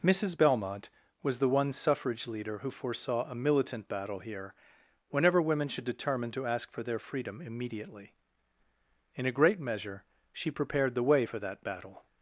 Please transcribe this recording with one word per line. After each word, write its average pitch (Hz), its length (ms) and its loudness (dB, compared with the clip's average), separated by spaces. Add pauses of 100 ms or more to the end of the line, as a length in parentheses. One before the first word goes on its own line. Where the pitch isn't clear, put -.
Missus 185 300 4
Belmont 113 580 2 (340)
was 131 160 0
the 131 100 4
one 139 240 2
suffrage 135 520 0
leader 107 340 -6
who 127 120 -4
foresaw 120 580 -2
a 127 60 -8
militant 131 540 2
battle 101 300 -4
here 98 340 -10 (560)
whenever 175 320 4
women 151 260 0
should 135 160 -6
determine 120 480 -4
to 131 160 -6
ask 120 240 -2
for 120 120 -8
their 117 160 -2
freedom 120 420 -8
immediately. 113 720 -8 (1000)
In 127 100 -4
a 127 80 2
great 165 260 4
measure 104 460 -6 (260)
she - 200 -4
prepared 135 440 0
the 123 80 2
way 135 220 6
for 110 160 -4
that 98 240 -6
battle. 95 400 -8 (180)